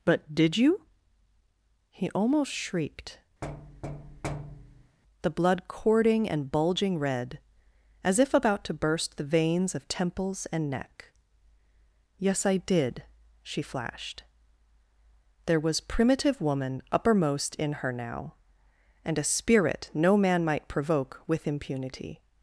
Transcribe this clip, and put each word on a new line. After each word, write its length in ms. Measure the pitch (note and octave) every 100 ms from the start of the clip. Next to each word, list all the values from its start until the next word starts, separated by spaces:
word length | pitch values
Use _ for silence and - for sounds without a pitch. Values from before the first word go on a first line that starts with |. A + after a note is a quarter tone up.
"But 300 | - D#3+ -
did 240 | D3+ D#3+ F#3
you?" 300 | C4+ G4 _ _ _ _ _ _ _ _ _ _ _
he 180 | - -
almost 420 | - A3+ D4 C4+
shrieked, 680 | - - F3+ D3 - - - _ _ - - - - - D3 - - - - - - - - _ _ _ _
the 80 | -
blood 380 | D3+ F3 F#3 -
cording 600 | - A3 A3 A3+ A3 A3
and 240 | D3+ C3+
bulging 460 | D3+ D#3+ F#3 G3 E3+
red, 420 | C#3+ B2+ B2 D#3 _ _ _ _ _ _
as 160 | F3+ F#3+
if 160 | C4+
about 300 | C#4+ A#3 G3+
to 100 | -
burst 420 | D#3+ D#3 D#3+ - -
the 80 |
veins 500 | C#3+ E3 D#3+ F3 F#3
of 140 | C#3+ _
temples 580 | - F3+ - F#3+ F#3+ -
and 160 | E3 D3+
neck. 440 | C3 - - - _ _ _ _ _ _ _ _ _ _ _
"Yes, 260 | F#3+ F#3+
I 140 | G3+ F#3+
did," 460 | - F3+ B2+ - - _ _ _
she 200 | - -
flashed. 640 | C#3+ C#3 A#2 - - - - _ _ _ _ _ _ _ _ _ _ _ -
There 140 | D#3+
was 200 | D#3+ D#3
primitive 600 | - - A#3 C4+ D4 B3+
woman 420 | D3+ C#3 C3 C3 -
uppermost 640 | - A3+ G#3+ D3+ C#3+ - -
in 180 | D3+
her 180 | D3 C3+
now, 420 | B2 A#2 - - _ _ _ _ _ _ _
and 140 | D#3 D#3
a 60 |
spirit 680 | - - - A3+ D#3 - -
no 220 | D3 F3 G#3
man 280 | F#3+ F3
might 240 | E3 D3 _
provoke 540 | D3+ D3 D#3 C3 - -
with 200 | D#3+ -
impunity. 760 | D3 - C3+ C3 - - D#3 _ _